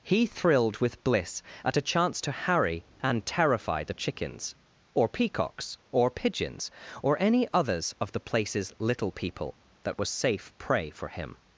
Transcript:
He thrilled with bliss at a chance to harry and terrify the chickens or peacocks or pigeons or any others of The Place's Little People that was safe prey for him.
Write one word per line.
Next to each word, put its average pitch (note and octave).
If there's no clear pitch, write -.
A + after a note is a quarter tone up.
He A3
thrilled B2+
with -
bliss A2
at B2+
a D3
chance E3+
to D3
harry G#2+
and A#2+
terrify A2
the E2+
chickens -
or A#2+
peacocks -
or B2
pigeons -
or C#3+
any A3+
others A2
of G#2
The G2+
Place's G#2+
Little A2
People -
that -
was G2+
safe -
prey F2+
for -
him. -